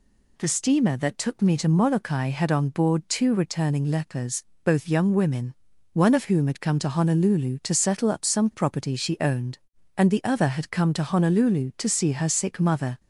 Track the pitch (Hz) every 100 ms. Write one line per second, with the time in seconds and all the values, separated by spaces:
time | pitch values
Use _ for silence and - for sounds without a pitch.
0 | _ _ _ - 170 - - 294 214 131
1 | 147 - 233 - 190 160 165 165 247 247
2 | - 139 131 139 165 147 143 143 160 160
3 | - - 254 214 165 170 156 143 143 160
4 | 156 131 123 - - - - 151 - 156
5 | 190 196 180 127 123 - - - _ 165
6 | 196 269 - 180 139 135 160 151 147 147
7 | 165 165 190 190 127 131 - 170 196 196
8 | 226 - - 214 214 - 151 143 143 127
9 | - 165 147 127 123 123 _ _ - -
10 | 190 214 220 262 151 135 - 180 165 156
11 | 143 175 170 185 247 170 131 - 233 -
12 | 160 135 160 - 190 - 170 156 131 127